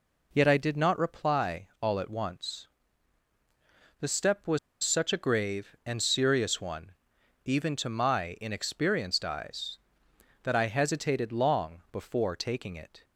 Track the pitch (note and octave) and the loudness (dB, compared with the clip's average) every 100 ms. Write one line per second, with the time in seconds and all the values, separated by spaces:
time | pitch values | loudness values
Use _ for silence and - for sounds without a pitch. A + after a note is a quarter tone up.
0 | _ _ _ D3 C#3+ C#3+ D3+ D3 D#3+ - | _ _ _ 2 4 4 2 2 0 2
1 | E3 - D3+ D3 G2+ E2+ G#2 _ A2 G2 | -2 -2 0 0 0 -4 -12 _ 0 0
2 | F#2 A2 G2 F#2 - - - _ _ _ | -2 -4 -6 -6 -12 -12 -18 _ _ _
3 | _ _ _ _ _ _ _ _ - _ | _ _ _ _ _ _ _ _ -20 _
4 | C#3+ - G3 G3+ - D#3 _ _ - D#3+ | -2 0 2 0 0 -2 _ _ 0 2
5 | - F3+ C3+ A2+ G2+ G2+ - - - A#2 | 0 0 2 2 2 -4 -8 -14 -6 -2
6 | - - C3 C3+ G#2 - F#2 D#2 F#2 - | 0 4 4 4 2 -2 -4 -8 -10 -20
7 | _ _ _ _ - C#3 D#3+ C#3+ B2 A2+ | _ _ _ _ -2 0 0 -4 -4 0
8 | B2+ A#2+ E2+ - G#2+ G2+ - - D#3+ G3+ | 2 2 -2 -8 -6 -6 -6 -2 0 0
9 | F#2 - E2+ D2 - - - - _ _ | -2 -2 -2 -6 -8 -10 -10 -12 _ _
10 | _ _ _ _ - A#2+ A2+ A#2+ D3 D#3 | _ _ _ _ 0 2 2 2 0 0
11 | D#3 C3+ A#2 A#2 C3 C3+ D#2+ E2 _ G2+ | -2 -2 -2 2 2 2 -2 -10 _ -10
12 | - B2 G#2 F2 - B2 G2+ E2+ - - | -4 0 0 0 -4 -4 -6 -10 -14 -20
13 | _ | _